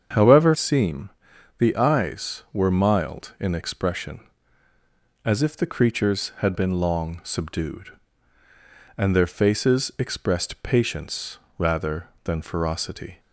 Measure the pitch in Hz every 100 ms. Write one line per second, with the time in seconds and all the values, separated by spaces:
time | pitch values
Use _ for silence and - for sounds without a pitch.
0 | _ 110 107 147 165 156 - 143 95 69
1 | 95 _ _ - _ _ 117 - 131 151
2 | 87 - - - _ 104 95 92 101 104
3 | 71 - - _ 98 85 - - 90 85
4 | - 78 _ _ _ _ _ _ _ _
5 | _ _ 113 107 151 - 165 - 120 -
6 | 104 98 - - 101 92 92 90 87 85
7 | 80 85 - - 80 - 78 - - -
8 | _ _ _ _ _ _ - - - -
9 | 98 92 87 - 104 107 135 131 - -
10 | 127 - - 90 - - - 120 117 78
11 | 69 - - - _ - 85 80 78 76
12 | - _ - 82 - 85 82 82 - -
13 | - - _